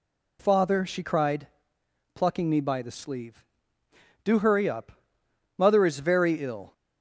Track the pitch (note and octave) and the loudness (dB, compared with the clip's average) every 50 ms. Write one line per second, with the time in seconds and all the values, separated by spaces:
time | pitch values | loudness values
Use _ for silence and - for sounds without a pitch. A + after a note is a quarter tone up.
0 | _ _ _ _ _ _ _ _ - G3+ G3 F#3+ F#3 F3 G3 F#3+ F#3 - - - | _ _ _ _ _ _ _ _ 0 0 2 2 2 0 0 -2 -2 -4 -8 -10
1 | E3 - - D#3+ D3+ D3 D3 D3 C#3 _ _ _ _ _ _ _ _ _ _ _ | -6 -2 -2 0 0 0 -2 -6 -10 _ _ _ _ _ _ _ _ _ _ _
2 | _ _ _ - F#3+ F3 - - F3 D#3+ D#3 D3+ C#3 C#3+ C3+ C3 A#2+ A#2+ - - | _ _ _ -2 -2 -2 0 0 -2 0 0 0 0 -2 -6 -6 -6 -10 -14 -14
3 | - D3+ C3+ B2 A#2 A#2 _ _ _ _ _ _ _ _ _ _ _ _ _ _ | -12 -10 -10 -10 -10 -14 _ _ _ _ _ _ _ _ _ _ _ _ _ _
4 | _ _ _ _ _ - A3+ G#3+ F#3+ A3 G#3 G3+ G#3 E3 A2+ A2+ - - - _ | _ _ _ _ _ 0 2 2 4 2 2 2 0 -4 -6 -8 -12 -16 -20 _
5 | _ _ _ _ _ _ _ _ _ _ _ - F3+ G3+ G#3 G#3+ F#3+ E3+ C#3+ C3+ | _ _ _ _ _ _ _ _ _ _ _ 4 4 6 6 6 4 2 0 -2
6 | C#3 E3+ F3+ F3+ F3 E3+ D#3+ C#3+ C#3+ C3 A2+ G2+ F#2 - _ _ _ _ _ _ | 0 2 2 2 2 0 0 -2 -4 -8 -8 -10 -14 -18 _ _ _ _ _ _